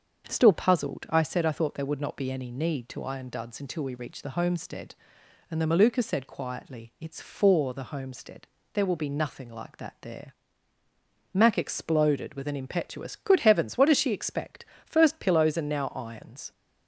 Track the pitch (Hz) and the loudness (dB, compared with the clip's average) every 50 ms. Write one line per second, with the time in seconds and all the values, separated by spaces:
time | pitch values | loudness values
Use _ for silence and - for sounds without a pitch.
0 | _ _ _ _ _ - - - 254 220 170 - - - 185 165 - - - - | _ _ _ _ _ -10 2 6 6 6 6 6 2 2 2 2 2 -6 -6 -8
1 | - - - 160 160 - - 180 160 160 147 - 165 147 _ - 139 135 147 135 | -6 0 2 2 2 2 -2 -2 0 0 0 0 -2 -2 _ -4 -4 -4 -2 -4
2 | 143 127 - - 139 127 131 131 127 123 120 131 156 170 160 131 117 - - 139 | -4 -6 -4 -4 -6 -4 -4 -6 -6 -8 -6 -4 -2 -2 -2 -2 -6 -8 -10 -8
3 | 127 127 135 135 127 127 113 123 113 120 117 - 147 131 - 170 139 135 127 123 | -6 -6 -6 -8 -8 -8 -8 -8 -8 -8 -10 -12 -12 -8 -6 -6 -4 -4 -6 -8
4 | 123 123 - - - 143 - 175 175 175 175 160 - - - 95 90 - - _ | -10 -12 -12 -10 -10 -4 -2 0 0 2 0 -2 -4 -8 -10 -10 -10 -12 -16 _
5 | _ _ _ _ _ _ - _ _ _ 160 160 160 156 160 175 202 240 - - | _ _ _ _ _ _ -20 _ _ _ -4 -2 0 2 6 6 6 4 4 0
6 | 226 - - 143 127 - - - 135 127 127 - - - 131 117 113 117 _ _ | -2 -2 -4 -6 -6 -8 -12 -8 -8 -6 -8 -8 -10 -12 -14 -14 -14 -16 _ _
7 | 156 160 - - - - - - - 196 190 160 143 131 123 135 131 - - 139 | -14 -12 -12 -14 -16 -16 -2 4 4 6 6 6 2 0 -4 -6 -8 -6 -6 -6
8 | 131 131 127 - - - - - - _ _ _ _ _ _ 208 202 185 175 147 | -6 -8 -10 -12 -14 -16 -16 -18 -20 _ _ _ _ _ _ -2 0 0 0 -2
9 | 156 143 139 147 156 139 - - 127 120 117 113 113 151 - - - - _ _ | -2 -4 0 -2 -2 -2 -4 -12 -14 -12 -10 -12 -12 -12 -12 -10 -10 -10 _ _
10 | - 120 113 110 - 135 _ _ _ _ _ _ _ _ _ _ _ _ _ _ | -12 -12 -10 -10 -12 -16 _ _ _ _ _ _ _ _ _ _ _ _ _ _
11 | _ _ _ _ _ _ - 190 214 233 - - - - - - - - 165 151 | _ _ _ _ _ _ 2 4 4 4 4 2 -4 -4 -8 -10 -2 0 2 4
12 | 151 151 147 135 104 - - 139 123 147 143 139 131 127 - 175 - - - 139 | 4 4 2 0 -4 -8 -8 -6 -6 -4 -4 -4 -6 -4 -4 -6 -6 -6 -10 -10
13 | - - - _ _ - 392 - - 220 208 175 139 107 - - 269 302 302 - | -10 -10 -12 _ _ 4 4 6 8 6 6 6 2 -2 2 4 4 4 4 2
14 | - 262 208 - - - _ - - - - - - _ - - _ _ - 320 | 2 -2 -2 -2 -6 -6 _ -6 -8 -8 -16 -20 -20 _ -20 -20 _ _ 4 4
15 | 330 294 - _ - 196 175 160 156 156 151 165 147 147 151 143 139 131 - 139 | 4 4 4 _ 0 2 4 6 4 4 2 0 -2 -2 -2 -2 -4 -4 -6 -6
16 | 120 113 113 113 - - 117 - - - _ _ _ _ _ _ _ | -8 -8 -10 -12 -14 -16 -16 -16 -16 -18 _ _ _ _ _ _ _